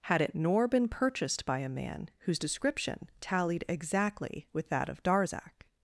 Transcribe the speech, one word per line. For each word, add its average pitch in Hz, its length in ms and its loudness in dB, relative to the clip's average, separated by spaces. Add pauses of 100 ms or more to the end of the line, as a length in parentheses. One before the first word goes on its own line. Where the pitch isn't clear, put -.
Had 165 160 4
it 143 120 2
nor 180 340 2
been 247 200 4
purchased - 580 -2
by 131 140 0
a 135 100 -4
man 131 400 -6 (120)
whose 170 180 0
description - 720 -4 (100)
tallied 175 480 0
exactly 175 840 -2
with 160 160 -4
that 135 180 0
of - 160 -10
Darzac? - 640 0 (160)